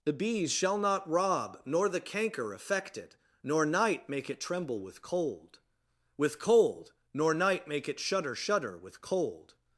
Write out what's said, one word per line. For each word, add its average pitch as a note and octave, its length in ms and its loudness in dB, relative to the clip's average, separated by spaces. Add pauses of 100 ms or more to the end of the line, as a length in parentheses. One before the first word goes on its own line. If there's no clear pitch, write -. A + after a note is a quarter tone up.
The D3+ 100 0
bees F#3+ 380 -2
shall G3 280 0
not G3 280 0
rob E3 560 0
nor E3 240 0
the F3+ 140 -2
canker F#3+ 540 -4
affect - 420 -4
it, F#2 200 -14 (260)
Nor D3+ 220 2
night F3+ 420 2
make C#3 220 -6
it C3 100 -6
tremble E3 400 -4
with F#2+ 240 -10
cold, B2 560 -4 (580)
With D3 220 2
cold, E3+ 540 4 (200)
Nor D#3 220 2
night F3+ 320 2
make D3 220 -4
it C#3 100 -6
shudder D#3 380 -2
shudder C#3 420 -2
with F#2 220 -16
cold. G#2+ 540 -4 (240)